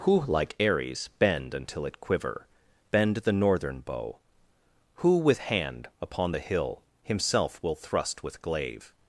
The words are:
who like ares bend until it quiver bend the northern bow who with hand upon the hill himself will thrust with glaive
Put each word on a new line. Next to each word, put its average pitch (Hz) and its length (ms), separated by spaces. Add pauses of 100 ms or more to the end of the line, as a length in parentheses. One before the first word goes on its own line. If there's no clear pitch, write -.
who 190 160
like 78 380
ares 71 600
bend 71 340
until 69 320
it - 140
quiver - 480 (420)
bend 107 280
the 110 140
northern 92 500
bow 60 360 (800)
who 175 240
with 151 180
hand 67 520 (120)
upon 87 300
the 82 100
hill 80 440 (200)
himself 101 580
will 80 140
thrust - 480
with - 180
glaive 69 520 (160)